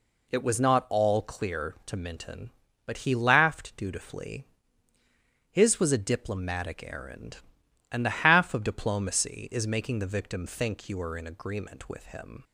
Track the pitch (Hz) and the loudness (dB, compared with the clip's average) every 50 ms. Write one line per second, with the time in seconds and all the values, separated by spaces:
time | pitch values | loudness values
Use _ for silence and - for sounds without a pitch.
0 | _ _ _ _ _ _ - 127 127 127 113 104 131 131 131 127 - - 104 107 | _ _ _ _ _ _ -4 -2 0 0 0 4 4 6 6 4 4 2 2 4
1 | 107 107 104 107 - - - - 113 95 85 78 76 80 - - - - - 95 | 6 6 4 4 0 -2 -6 -6 -4 -4 -2 -4 -4 -6 -8 -12 -10 -8 -6 -6
2 | 85 85 85 82 - - - - 101 117 _ _ _ _ _ _ _ - 117 - | -6 -6 -8 -10 -10 -12 -10 -10 -12 -14 _ _ _ _ _ _ _ -10 -10 -4
3 | - 143 127 117 117 123 127 147 160 160 147 - - - - - 104 95 - - | 0 0 0 2 6 8 8 8 8 6 2 -4 -16 -16 -8 -6 -6 -6 -6 -8
4 | - - - - - - - 131 135 _ _ _ _ _ _ _ _ _ _ _ | -10 -10 -10 -10 -8 -8 -10 -10 -12 _ _ _ _ _ _ _ _ _ _ _
5 | _ _ _ _ _ _ _ _ _ _ _ 170 214 233 - - 190 147 139 113 | _ _ _ _ _ _ _ _ _ _ _ 6 6 6 6 2 4 2 2 2
6 | 98 - 123 - - - 104 95 90 87 90 90 87 85 80 - - 80 - 71 | 2 0 -2 -2 -2 -6 -6 -4 -4 -4 -4 -4 -4 -6 -8 -10 -12 -12 -10 -10
7 | 64 65 64 - - - - - - - _ _ _ _ _ _ _ _ - 120 | -12 -12 -14 -14 -14 -14 -14 -16 -20 -20 _ _ _ _ _ _ _ _ -4 -2
8 | 120 117 - - - 160 165 180 175 - - 120 107 110 98 - - 110 101 104 | -2 -2 -2 6 8 8 8 8 6 2 -4 -2 -2 -2 -4 -2 -2 -2 0 0
9 | 98 95 - - - - - 110 107 - - 123 107 107 110 110 107 - 123 107 | -2 -2 -2 -2 -2 -2 -6 -12 -12 -6 -4 -4 -2 -2 -2 -4 -2 -4 -4 -4
10 | 98 92 104 101 - - - 92 87 - - - 123 113 98 - - - 101 92 | -4 -2 -4 -4 -4 -4 -8 -8 -8 -8 -4 -4 -4 -4 -4 -6 -8 -8 -6 -6
11 | 87 82 80 82 80 82 87 - - 95 101 104 - - - - - - - - | -4 -6 -6 -8 -8 -10 -14 -10 -8 -6 -6 -6 -8 -10 -14 -16 -12 -12 -12 -12
12 | - - - - - - - - - _ | -12 -14 -14 -14 -14 -14 -16 -18 -18 _